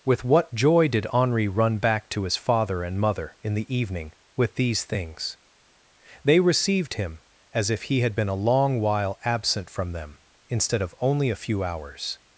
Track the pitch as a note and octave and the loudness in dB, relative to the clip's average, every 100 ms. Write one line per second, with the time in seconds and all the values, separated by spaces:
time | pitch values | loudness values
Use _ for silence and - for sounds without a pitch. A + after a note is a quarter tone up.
0 | - B2 B2 D#3 E3 A2 C3+ E3+ D#3+ A2+ | 2 0 4 4 2 2 4 6 4 0
1 | - B2 B2+ A#2 G#2 F#2+ A2+ G#2+ A2+ G#2+ | 0 0 2 2 0 2 0 2 0 0
2 | - G#2 F#2 - - A2+ G#2 F#2 F2 F#2 | -4 -4 -4 -2 0 0 0 -2 -4 0
3 | G#2+ F#2+ D#2+ - G#2+ G#2 A2 B2+ A2 F2+ | 0 0 -8 -8 -4 -4 -2 -4 -4 -6
4 | D#2+ _ _ - A#2+ - B2 A2 - G#2+ | -8 _ _ -2 -2 0 0 -2 -4 -6
5 | E2 D#2+ - - _ _ _ _ _ _ | -6 -10 -12 -12 _ _ _ _ _ _
6 | - - C#3 E3 F3+ D#3+ - G3 E3 - | -20 -4 4 4 4 2 0 0 -2 -6
7 | F2+ D#2+ _ _ _ A#2 G#2+ A2 - C3+ | -6 -8 _ _ _ -2 0 -2 0 0
8 | A#2+ G#2 G2+ G2 A2 C3 C#3 B2+ G#2 G#2 | 0 0 -2 0 2 2 2 2 0 0
9 | G2 G2 A#2 A#2 - G#2+ F2+ - F2+ E2+ | -2 -4 -2 -2 -2 -4 -6 -6 -6 -6
10 | D2+ D2 _ _ _ A#2 - A2 F#2 - | -10 -16 _ _ _ -4 -2 -2 -2 -2
11 | B2+ C#3+ C3+ G2 - G2+ F2+ E2 C#2+ C#2+ | 0 0 0 -2 -2 -2 -2 -6 -10 -10
12 | - - _ | -10 -10 _